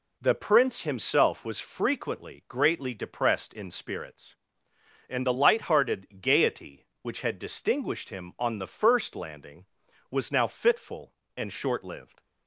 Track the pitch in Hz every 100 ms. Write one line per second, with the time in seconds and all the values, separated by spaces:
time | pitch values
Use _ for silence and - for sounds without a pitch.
0 | _ _ 127 120 - 214 254 - 160 127
1 | - 147 120 - 117 107 - - 226 285
2 | - 113 82 71 _ 123 151 165 131 113
3 | 113 - 131 95 - 107 95 - - 92
4 | 71 - - _ _ _ _ _ _ _
5 | _ 127 127 123 143 220 - 156 127 101
6 | - 95 127 151 139 - 78 69 _ _
7 | 120 - 120 95 92 - - 285 196 117
8 | - 95 90 - 120 107 92 - 214 247
9 | - 101 82 76 73 76 - _ _ _
10 | _ 135 - 139 113 - 233 233 - 82
11 | 71 _ _ - 107 - 135 123 92 80
12 | 62 _ _ _